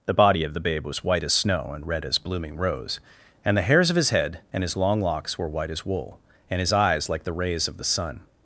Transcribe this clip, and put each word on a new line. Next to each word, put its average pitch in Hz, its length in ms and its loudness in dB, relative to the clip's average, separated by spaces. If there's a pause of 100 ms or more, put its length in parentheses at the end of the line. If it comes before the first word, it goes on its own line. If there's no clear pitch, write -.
The 104 80 0
body 95 300 6
of 76 100 -4
the 82 60 -4
babe 80 260 -2
was 71 180 -6
white 90 200 2
as 73 100 -2
snow 85 400 0
and 73 140 -10
red 80 180 -2
as 69 120 -2
blooming 82 400 -6
rose, 78 420 -4 (460)
and 101 100 4
the 101 60 4
hairs 156 280 4
of 175 60 -2
his 170 140 2
head 82 300 0 (120)
and 95 120 -2
his 85 120 -4
long 98 260 2
locks 80 360 -2
were 87 100 -4
white 80 240 -4
as 80 140 -8
wool, 92 340 -6 (300)
and 90 100 -2
his 90 140 0
eyes 92 360 2
like 80 140 -2
the 87 100 -6
rays 85 340 -2
of - 100 -10
the - 60 -10
sun. 78 380 -4 (240)